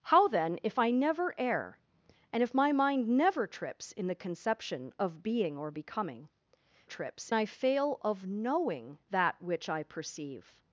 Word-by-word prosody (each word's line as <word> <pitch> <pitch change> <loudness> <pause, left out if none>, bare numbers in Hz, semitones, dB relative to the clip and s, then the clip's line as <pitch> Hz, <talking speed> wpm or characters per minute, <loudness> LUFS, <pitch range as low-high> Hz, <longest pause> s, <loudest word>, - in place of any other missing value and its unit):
How 355 +5 +8
then, 170 - 0
if 220 +3 -1
I 235 -1 +5
never 320 +8 +2
err, 250 -2 -1 0.6
and 230 - +2
if 245 0 +2
my 275 +2 +5
mind 275 -3 +3
never 295 +12 +4
trips - - -9
in 195 -4 -5
the 180 - -2
conception 175 - -4
of 175 -6 -2
being 220 -10 0
or 150 +1 -6
becoming, 155 - -6 0.6
trips - - -9
I 220 -1 +3
fail 270 +5 +1
of 210 -3 -2
knowing 200 - -2
that 180 -3 +3
which 175 -2 -4
I 155 -2 -1
perceive 155 -3 -10
215 Hz, 155 wpm, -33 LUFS, 165-260 Hz, 0.6 s, How